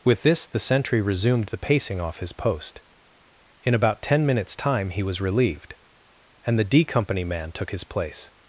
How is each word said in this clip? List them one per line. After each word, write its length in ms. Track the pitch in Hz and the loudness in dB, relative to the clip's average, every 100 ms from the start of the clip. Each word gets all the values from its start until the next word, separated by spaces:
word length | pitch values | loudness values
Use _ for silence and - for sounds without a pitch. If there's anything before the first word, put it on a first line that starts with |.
With 200 | 127 117 | 4 4
this, 240 | 151 165 - | 4 2 0
the 140 | 117 | -2
sentry 420 | - 135 135 117 | 2 0 2 0
resumed 440 | 101 92 113 123 104 | 2 2 2 2 -2
the 120 | - | -8
pacing 420 | - 143 - 95 | 0 0 2 -4
off 200 | 85 - | -6 -6
his 120 | 87 | -8
post. 480 | - 117 80 - - _ _ _ _ _ _ _ _ | -2 -2 -2 -6 -10 _ _ _ _ _ _ _ _
In 100 | - | 0
about 280 | 117 110 107 | 2 2 0
ten 240 | - 147 147 | 0 2 4
minutes' 300 | 123 92 - | 0 -2 -2
time 340 | 143 123 95 | 0 0 -2
he 120 | 90 | -2
was 180 | 95 92 | -4 -2
relieved, 540 | 98 104 120 73 - - _ _ _ _ _ _ - | 0 2 2 0 -12 -20 _ _ _ _ _ _ 0
and 120 | 117 | 0
the 60 | |
"D" 200 | 98 143 160 | 4 4 4
Company 380 | 123 101 98 | 0 0 -2
man 280 | 87 85 80 | -2 -4 -6
took 180 | - - | -8 -6
his 140 | 95 | -6
place. 460 | - 101 80 - - _ | -4 -4 -4 -6 -10 _